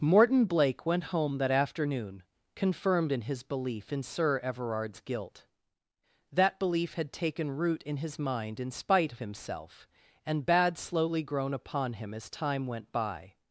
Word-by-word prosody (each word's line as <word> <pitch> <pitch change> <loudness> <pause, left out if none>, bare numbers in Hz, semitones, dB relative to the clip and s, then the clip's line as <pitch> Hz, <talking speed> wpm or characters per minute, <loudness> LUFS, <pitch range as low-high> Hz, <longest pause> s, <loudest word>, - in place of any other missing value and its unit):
Morton 230 - +8
Blake 150 - +3
went 175 +1 +1
home 150 -5 0
that 135 -1 +1
afternoon 135 - 0 0.3
confirmed 185 -4 +2
in 135 -3 +1
his 125 +2 -5
belief 130 -3 -5
in 140 - -1
Sir 140 +2 +1
Everard's 115 -4 -4
guilt. - - -7 0.9
That 190 +1 +4
belief 170 -3 0
had 160 -4 -4
taken 160 -3 -2
root 165 +3 0
in 145 0 -4
his 155 0 -5
mind 125 -5 -3
in 130 0 -4
spite 175 +1 +3
of 120 - -15
himself, 105 -4 -9 0.3
and 155 -3 -2
bad 175 0 +5
slowly 165 -1 0
grown 140 -1 -2
upon 130 -1 -3
him 105 0 -9
as 110 +1 -9
time 140 -3 -2
went 115 -3 -8
by. 100 -4 -4
140 Hz, 160 wpm, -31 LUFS, 125-165 Hz, 0.9 s, Morton